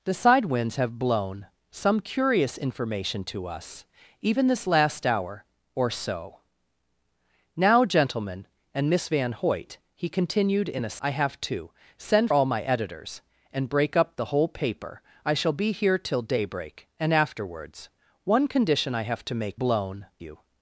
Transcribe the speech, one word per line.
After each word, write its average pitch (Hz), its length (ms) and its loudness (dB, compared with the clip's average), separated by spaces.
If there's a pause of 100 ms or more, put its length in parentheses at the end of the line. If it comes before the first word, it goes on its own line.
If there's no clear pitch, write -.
The 185 120 -2
side 240 300 6
winds 120 320 0
have 120 200 0
blown 101 480 0 (240)
some 208 300 2
curious 233 580 0
information 110 680 -4
to 92 200 -8
us, 82 400 -12 (340)
even 240 280 2
this 254 180 0
last 156 400 4
hour 104 400 -2 (300)
or 123 160 2
so! 90 480 -6 (1160)
Now, 220 300 6
gentlemen, 110 640 0 (260)
and 143 160 0
Miss 170 200 2
Van 131 220 0
Hoyt," 117 460 -2 (160)
he - 160 -6
continued 196 580 0
in 123 160 -4
a 107 180 -6
"I 139 80 -2
have 139 320 -2
to 85 300 -6 (260)
send 220 360 2
all 143 120 6
my 117 180 0
editors 107 580 -4 (320)
and 135 160 -2
break 143 280 0
up 165 180 2
the 113 120 -4
whole 147 200 2
paper. - 560 -6 (220)
I 151 100 0
shall 156 180 0
be 208 200 -2
here 185 260 0
till 127 240 -4
daybreak 101 640 -4 (140)
and 160 120 0
afterwards. 90 760 -4 (340)
One 254 240 2
condition 160 480 0
I 113 80 -2
have 113 220 -6
to 131 100 -6
make 110 260 -6
blown 101 480 -2 (160)
you." 82 200 -14 (200)